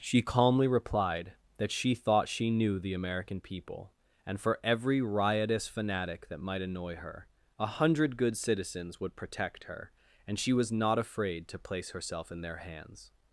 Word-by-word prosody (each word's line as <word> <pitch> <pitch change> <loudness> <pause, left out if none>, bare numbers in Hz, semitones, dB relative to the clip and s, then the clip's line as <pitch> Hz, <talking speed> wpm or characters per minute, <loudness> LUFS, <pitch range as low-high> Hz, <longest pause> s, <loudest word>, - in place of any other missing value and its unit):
She 120 -2 +5
calmly 125 +2 +6
replied, 105 -8 +1 0.2
that 105 -1 -1
she 125 -1 +3
thought 110 -3 +3
she 115 -1 0
knew 110 -4 +2
the 95 +1 -4
American 90 +1 -4
people, 90 -1 -11 0.3
and 95 +1 -5
for 115 +3 +1
every 125 +4 +3
riotous 105 0 +2
fanatic 95 -6 -4
that - - -9
might 95 0 -4
annoy 90 -2 -6
her, 85 - -12 0.3
a 110 - +1
hundred 155 +3 +3
good 120 -3 +1
citizens 90 -6 -2
would - - -6
protect - - -6
her, - - -11 0.3
and 105 0 -4
she 130 +4 +3
was 125 -2 +3
not 110 0 +3
afraid 95 -7 -2
to - - -10
place - - -6
herself 80 -1 -7
in 85 - -9
their 85 -1 -7
hands. 80 -2 -14
105 Hz, 170 wpm, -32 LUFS, 90-115 Hz, 0.3 s, calmly